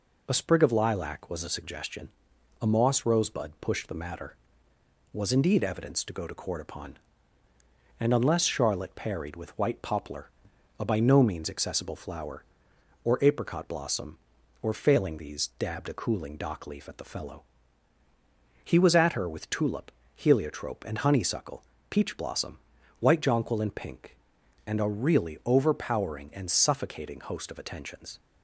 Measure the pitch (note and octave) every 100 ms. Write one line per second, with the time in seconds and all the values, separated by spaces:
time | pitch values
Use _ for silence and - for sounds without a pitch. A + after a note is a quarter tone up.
0 | _ _ - C3 - E3 D3+ A2 A2+ G#2
1 | D2 D2+ - E2+ E2 - D#2+ C#2+ - -
2 | - _ _ _ _ _ A2 A2 B2 C#3
3 | A#2 A2+ G#2+ D2 D2 - - G#2+ - E2
4 | E2+ F2 - - _ _ _ _ _ _
5 | _ G#2+ G2+ B2+ D#3 G#3 G2 F2 D2+ D2+
6 | - F#2 E2 E2+ - E2 D2+ - C#2+ C#2
7 | _ _ _ _ _ _ _ _ _ _
8 | A2+ A#2+ B2+ E3+ - - A#2 F#2+ F#2 -
9 | A2 F#2 D2 E2 E2 - G#2 - - G#2
10 | - D2 - _ - _ _ _ G2 A2
11 | A#2 C#3 A#2+ E2+ D#2+ - F#2+ - F2+ D#2
12 | - E2 D2+ C2+ _ _ _ _ _ _
13 | A#2 B2+ C#3+ C#3+ G2+ E2+ - D#2+ C#2+ -
14 | D2 D#2+ _ _ _ _ A2 G#2+ - C3+
15 | F2+ D#2 D2 D2 - _ F#2 D#2+ D#2+ D#2
16 | - G#2 D2 D2+ E2 D#2 - D2 - -
17 | - F#2 D2 C#2+ _ _ _ _ _ _
18 | _ _ _ _ _ _ - E3+ F3+ E3
19 | E3 B2 F2+ D#2+ - - D3 D2+ - _
20 | _ - D3+ B2 D#2 - C2+ B1+ - A2
21 | C#3+ C#3+ F2+ - - - _ _ _ G3+
22 | - - C2+ - - - _ _ _ _
23 | A#2+ D#3 C#3 A#2 - A2 G#2+ - - B1+
24 | - _ _ _ _ _ - G#2+ G#2+ G#2
25 | C#3 D3+ E2 D#2 - C3 D3 D3+ - A2+
26 | F2+ C#2+ D2 G2 F#2+ - - C3+ - -
27 | D2+ C#2+ - F2 - - - D#2+ C#2+ -
28 | - - _ _